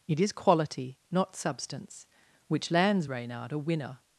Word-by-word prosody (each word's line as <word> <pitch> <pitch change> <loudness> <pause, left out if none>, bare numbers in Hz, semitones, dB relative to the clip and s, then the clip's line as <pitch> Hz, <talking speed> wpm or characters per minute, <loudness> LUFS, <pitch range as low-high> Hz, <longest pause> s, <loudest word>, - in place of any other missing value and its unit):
It 160 -2 0
is 200 +2 +4
quality, 150 -10 +2
not" 185 +2 0
substance," - - -6 0.4
which 155 0 -1
lands 180 -1 +5
Reynard 120 -1 -7
a 150 - -2
winner. 150 -5 -3
155 Hz, 145 wpm, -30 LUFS, 130-180 Hz, 0.4 s, lands